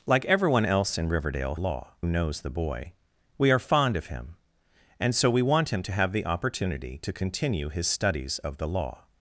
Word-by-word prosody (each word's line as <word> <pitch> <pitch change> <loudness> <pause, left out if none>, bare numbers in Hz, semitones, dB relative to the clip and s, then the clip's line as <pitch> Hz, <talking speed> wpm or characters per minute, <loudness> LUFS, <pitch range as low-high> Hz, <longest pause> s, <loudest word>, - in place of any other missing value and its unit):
"Like 130 -1 +4
everyone 180 - +4
else 100 -1 +2
in 80 0 -2
Riverdale 75 -4 -2
law 90 +2 -5
knows 85 -3 -1
the - - -8
boy, 75 -7 -5 0.4
we 135 -1 +5
are 130 - +6
fond 140 -2 +3
of - - -7
him, 65 +7 -11 0.6
and 120 0 +1
so 125 +1 +5
we 125 +1 +3
want 150 +5 +3
him 95 -4 -1
to 100 - -7
have 95 -1 +1
the 105 -2 -1
opportunity 70 -6 -3
to 80 - -6
continue 95 - -3
his 85 +2 -2
studies 65 -4 0
of 70 0 -8
the 80 - -4
law. 90 +3 -5
95 Hz, 195 wpm, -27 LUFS, 80-125 Hz, 0.6 s, are